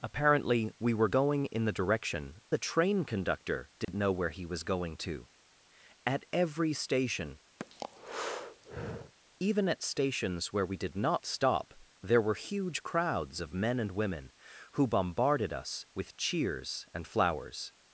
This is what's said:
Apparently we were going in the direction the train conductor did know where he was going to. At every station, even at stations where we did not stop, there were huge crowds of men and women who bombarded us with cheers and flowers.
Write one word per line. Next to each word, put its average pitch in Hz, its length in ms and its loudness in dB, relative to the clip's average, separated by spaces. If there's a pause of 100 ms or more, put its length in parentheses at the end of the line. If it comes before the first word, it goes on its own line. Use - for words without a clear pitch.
Apparently 123 760 4
we 117 140 4
were 110 160 6
going 139 400 4
in 113 180 0
the 107 140 0
direction 87 720 0
the - 140 0
train 185 400 2
conductor 85 760 -2
did 95 180 -4
know 101 180 2
where 90 200 0
he 87 140 -10
was 85 180 -6
going 90 340 -2
to. 71 320 -8 (760)
At 135 280 -2
every 160 400 0
station, 120 640 -2 (2000)
even 196 280 2
at - 160 0
stations 110 680 -2
where 101 120 4
we 90 120 -4
did 85 180 -4
not 131 300 0
stop, - 480 0 (280)
there 113 200 6
were 104 140 2
huge 190 480 -6
crowds 92 580 -2
of 76 120 -6
men 113 260 0
and 107 120 -2
women 90 400 -4 (420)
who 139 140 4
bombarded 107 640 2
us - 420 -8
with - 220 -6
cheers 95 800 -4
and 87 140 -6
flowers. 78 680 0 (200)